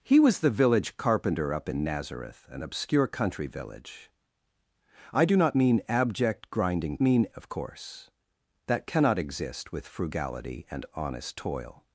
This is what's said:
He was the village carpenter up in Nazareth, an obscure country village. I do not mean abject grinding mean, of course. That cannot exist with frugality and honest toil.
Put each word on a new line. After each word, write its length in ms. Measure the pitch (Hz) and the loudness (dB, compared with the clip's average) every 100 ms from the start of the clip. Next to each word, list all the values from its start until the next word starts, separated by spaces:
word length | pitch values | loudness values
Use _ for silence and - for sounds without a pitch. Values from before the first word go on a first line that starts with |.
He 160 | - 294 | 6 6
was 200 | 294 185 | 6 4
the 100 | 151 | 0
village 480 | 104 131 113 - - | 4 4 4 0 -4
carpenter 560 | 123 110 107 80 73 | 0 2 2 0 0
up 160 | 76 76 | -2 -4
in 140 | 71 | -2
Nazareth, 640 | 78 73 69 62 57 - - | -2 -4 -6 -10 -12 -14 -16
an 140 | 67 | -12
obscure 440 | 73 - - 147 131 | -10 -10 -2 0 0
country 400 | - 104 - 71 | -2 -4 -2 -8
village. 600 | 69 57 55 60 - - _ _ _ _ _ _ _ _ _ - | -8 -12 -14 -18 -20 -20 _ _ _ _ _ _ _ _ _ -6
I 120 | 135 | 0
do 120 | 165 196 | 4 4
not 180 | 156 | 4
mean 260 | 131 131 117 - | 4 4 4 2
abject 640 | 120 127 104 117 107 - | 0 0 0 -2 -2 -6
grinding 480 | 113 90 87 78 73 | -2 0 0 -2 0
mean, 260 | 131 123 107 | 4 4 2
of 140 | - - | -4 -10
course. 640 | 90 65 - - - - _ _ _ _ _ - | -8 -8 -12 -18 -18 -20 _ _ _ _ _ -4
That 180 | 120 - | -4 -2
cannot 320 | 160 139 95 | 0 2 2
exist 540 | 76 71 69 - - | -4 -6 -8 -8 -10
with 140 | 78 - | -10 -10
frugality 800 | - 85 80 69 62 64 64 - | -6 -4 -4 -6 -8 -10 -12 -10
and 160 | 69 - | -12 -10
honest 420 | - 73 64 - - | -8 -6 -6 -10 -10
toil. 480 | 95 67 58 - _ | -8 -8 -10 -18 _